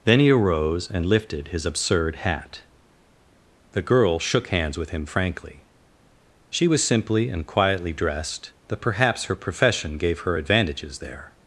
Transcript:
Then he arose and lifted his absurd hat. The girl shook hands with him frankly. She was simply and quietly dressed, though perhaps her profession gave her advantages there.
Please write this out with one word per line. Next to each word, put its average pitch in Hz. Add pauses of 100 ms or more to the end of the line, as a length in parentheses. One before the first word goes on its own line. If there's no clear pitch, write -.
Then 117
he 143
arose 87
and 87
lifted 90
his 82
absurd 82
hat. - (1120)
The 98
girl 92
shook -
hands 78
with 82
him 78
frankly. - (880)
She -
was 160
simply 110
and 85
quietly 95
dressed, 78 (160)
though 107
perhaps 117
her 92
profession 90
gave 85
her 87
advantages 76
there. - (120)